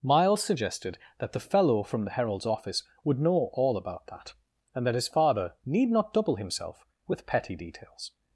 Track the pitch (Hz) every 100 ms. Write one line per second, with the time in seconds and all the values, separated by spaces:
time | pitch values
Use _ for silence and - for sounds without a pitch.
0 | 131 147 185 208 - 156 101 - 95 87
1 | - _ - 127 - 196 175 107 101 120
2 | 101 - 117 98 110 107 101 - - _
3 | 147 131 156 180 123 - 131 104 92 90
4 | - 87 - - _ _ _ 131 123 120
5 | - 156 156 110 90 - 127 180 254 226
6 | 208 214 214 104 95 - 82 - _ _
7 | - - - 131 - 87 87 - - -
8 | - _ _